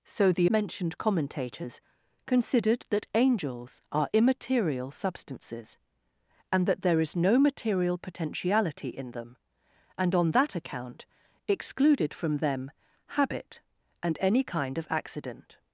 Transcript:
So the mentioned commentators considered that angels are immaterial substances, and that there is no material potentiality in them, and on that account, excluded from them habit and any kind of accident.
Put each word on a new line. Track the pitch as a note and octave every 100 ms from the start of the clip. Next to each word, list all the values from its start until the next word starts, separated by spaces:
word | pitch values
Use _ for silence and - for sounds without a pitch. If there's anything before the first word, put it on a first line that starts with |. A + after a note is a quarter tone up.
So | - - G3
the | F3 F3
mentioned | A3 G#3 - E3+ -
commentators | A3 F#3+ C#3 - B2 - B2 - _ _ _ _
considered | - B3+ - A#3+ G#3 A#3+ -
that | G#3 -
angels | A3+ C4 A#3 C#3 B2 A#2+ - _
are | D3+ D3
immaterial | A3 A#3 - - B3+ F3+ B2+ C3
substances, | - F#3+ - - - - A#2 A3 - _ _ _ _ _ _ _
and | F#3 F3+
that | -
there | F3+ E3
is | D#3
no | F3 F3+ B3
material | C#4+ - A3+ F#3+ F3+ F3+
potentiality | - - D#3 - F3 G#3 F3+ - C3
in | - B2+
them, | A#2+ A#2 B2 _ _ _ _ _ -
and | F3+
on | F3 E3+
that | F#3+ D4
account, | F3+ - B2+ B2 B2 - _ _ _ -
excluded | G3 - - D4 D4 D3
from | - D#3+ D3
them | D3+ C3 C3+ _ _ _ _
habit | - C#4+ - - - _ _ _ _
and | E3+ D#3
any | F#3+ A#3
kind | B3+ E3+ C3+ C3+
of | E3
accident. | D#3+ - D3+ C3 A#2+ _ - _